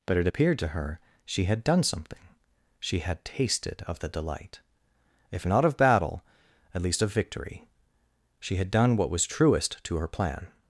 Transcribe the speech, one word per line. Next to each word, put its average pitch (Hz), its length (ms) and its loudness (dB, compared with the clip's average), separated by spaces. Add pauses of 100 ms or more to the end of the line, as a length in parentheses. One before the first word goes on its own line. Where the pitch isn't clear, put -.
But 92 120 2
it 87 100 2
appeared 151 340 2
to 80 100 -4
her 78 300 -6 (260)
she - 200 -2
had 110 180 0
done 170 200 4
something; - 380 -6 (580)
she - 220 -2
had 85 240 -6
tasted - 640 -4
of - 120 -8
the - 80 -6
delight, 78 520 -8 (720)
if 92 140 -6
not 107 180 4
of 160 140 2
battle, 92 460 4 (500)
at 90 80 -4
least 90 200 0
of 104 100 0
victory; - 540 -6 (720)
she - 180 -4
had 95 120 -2
done 117 260 4
what 98 140 0
was 85 160 0
truest - 580 2
to 85 120 -4
her 80 120 -2
plan. 90 400 -4 (220)